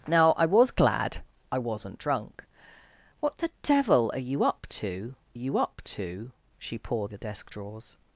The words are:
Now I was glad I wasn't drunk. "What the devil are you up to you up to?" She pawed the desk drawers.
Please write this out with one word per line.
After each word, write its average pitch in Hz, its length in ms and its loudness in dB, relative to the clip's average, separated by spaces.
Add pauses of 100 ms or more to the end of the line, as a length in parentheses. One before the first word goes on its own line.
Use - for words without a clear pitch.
Now 165 300 6
I 165 80 4
was 214 260 6
glad 110 460 2 (340)
I 131 80 0
wasn't 107 380 -4
drunk. 127 460 -4 (760)
"What - 180 -2
the 330 140 -4 (100)
devil 233 520 4
are 135 60 -4
you 135 240 -2
up - 260 -2
to 104 460 -4 (180)
you 131 240 -4
up - 260 -4
to?" 98 480 -8 (260)
She - 200 -10
pawed 107 340 -4
the 104 80 -12
desk - 340 -10
drawers. 107 460 -12 (200)